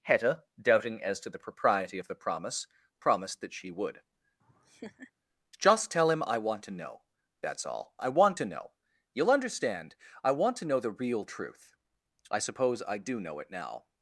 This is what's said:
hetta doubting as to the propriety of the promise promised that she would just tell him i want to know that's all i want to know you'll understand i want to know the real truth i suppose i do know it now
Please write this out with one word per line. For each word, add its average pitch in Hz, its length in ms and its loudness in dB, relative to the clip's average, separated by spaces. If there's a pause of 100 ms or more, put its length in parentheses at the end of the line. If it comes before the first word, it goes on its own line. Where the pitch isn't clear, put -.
hetta 127 400 2 (160)
doubting 113 440 2
as 98 180 -4
to - 80 -12
the 90 100 -12
propriety 98 600 0
of 90 100 -10
the - 80 -8
promise 90 500 -6 (340)
promised 95 420 0
that 95 100 -10
she - 180 -12
would 87 320 -6 (1600)
just 220 320 6
tell 160 180 4
him 160 140 2
i 117 160 0
want 107 240 -2
to 104 80 -12
know 78 320 -10 (360)
that's - 260 -6
all 58 340 -8
i 127 100 -2
want 180 300 6
to 143 80 -2
know - 280 -8 (400)
you'll 170 180 2
understand 127 680 0 (260)
i 131 80 4
want 190 260 2
to - 80 -8
know 139 140 2
the 117 120 -2
real 117 340 -2
truth - 480 -12 (580)
i 107 80 0
suppose 123 480 0
i 104 100 -4
do 117 220 -4
know 78 220 -8
it - 100 -14
now 64 360 -10 (160)